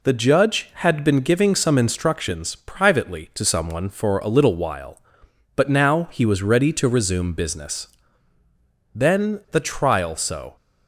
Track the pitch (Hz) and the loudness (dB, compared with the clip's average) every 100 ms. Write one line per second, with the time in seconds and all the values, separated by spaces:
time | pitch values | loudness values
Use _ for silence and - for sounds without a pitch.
0 | - 120 120 156 220 - - - 175 156 | 0 0 2 4 4 0 -8 -2 0 2
1 | 151 139 131 175 202 190 - 139 117 - | 2 2 2 2 2 2 2 2 2 0
2 | 165 156 - 82 82 - - - 202 143 | -4 -2 -6 -6 -8 -12 -16 2 2 2
3 | 92 85 78 - 107 87 82 82 98 - | -2 -10 -10 -4 -2 -2 -4 -6 -6 -4
4 | 107 98 107 120 139 85 82 69 69 - | -2 0 2 4 4 2 -4 -6 -14 -18
5 | _ _ - _ _ - 135 139 143 160 | _ _ -20 _ _ -2 2 4 4 2
6 | 170 - 113 95 101 120 143 160 131 123 | -2 -2 0 2 2 2 2 0 0 0
7 | 95 90 90 82 82 76 73 - - _ | 0 -2 -2 -4 -6 -8 -10 -12 -12 _
8 | _ _ _ _ _ _ _ _ _ 107 | _ _ _ _ _ _ _ _ _ -2
9 | 143 196 208 208 _ 160 - - 139 104 | 0 2 -2 -6 _ -4 -4 -2 0 2
10 | 85 80 - 78 64 _ _ _ | -2 -6 -8 -8 -12 _ _ _